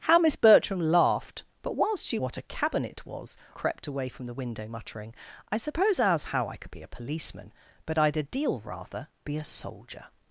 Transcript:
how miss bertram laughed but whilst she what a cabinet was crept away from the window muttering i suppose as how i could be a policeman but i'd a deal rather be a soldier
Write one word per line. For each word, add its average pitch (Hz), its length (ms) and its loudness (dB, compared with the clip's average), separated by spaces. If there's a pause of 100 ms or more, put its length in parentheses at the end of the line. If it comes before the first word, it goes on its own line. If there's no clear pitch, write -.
how 330 120 6
miss 320 180 4
bertram 202 440 6
laughed 156 640 2 (180)
but - 140 -4
whilst 381 320 0
she 226 140 -2
what 127 160 -4
a - 60 -10
cabinet - 640 -4
was 110 280 -10 (180)
crept - 320 -4
away 135 220 -4
from 127 200 -10
the 120 60 -8
window 117 340 -6
muttering 113 460 -10 (380)
i 214 60 -2
suppose 349 420 2
as 175 260 4
how 123 220 -2
i 165 80 -8
could - 160 -14
be 78 120 -12
a - 40 -16
policeman 123 640 -4 (340)
but 156 120 -2
i'd 151 180 4
a 156 80 0
deal 226 380 -2
rather 104 480 -8 (160)
be 147 120 -2
a 156 60 -6
soldier - 640 -8 (260)